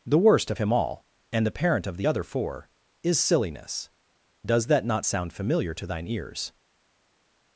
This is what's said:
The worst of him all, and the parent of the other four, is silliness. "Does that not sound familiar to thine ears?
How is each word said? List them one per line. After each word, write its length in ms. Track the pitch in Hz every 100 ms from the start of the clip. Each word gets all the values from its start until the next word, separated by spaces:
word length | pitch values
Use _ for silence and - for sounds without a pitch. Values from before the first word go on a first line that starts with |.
The 120 | - 151
worst 320 | 214 147 -
of 100 | 104
him 140 | 104
all, 340 | 117 67 - _ _ _
and 120 | 113
the 60 | 107
parent 360 | - 175 107 95
of 100 | 87
the 100 |
other 180 | 123 120
four, 460 | 85 135 90 65 - _ _ _
is 160 | 170 165
silliness. 680 | - 160 95 67 - - - _ _ _ _ _
"Does 220 | 101 117 117
that 180 | 143
not 220 | 107 104
sound 280 | - 95 87
familiar 420 | - 101 170 90
to 120 | 80 90
thine 220 | 85 85
ears? 440 | 113 62 - - _ _ _ _ _ _ _ _ _ _